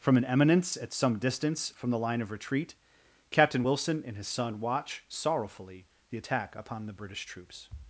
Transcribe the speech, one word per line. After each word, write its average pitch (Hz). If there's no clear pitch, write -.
From 131
an 123
eminence 147
at 127
some 120
distance 143
from 123
the 117
line 117
of 101
retreat 139
Captain 147
Wilson 143
and 117
his 101
son 117
watch 120
sorrowfully 98
the 117
attack 110
upon 110
the 104
British 101
troops. -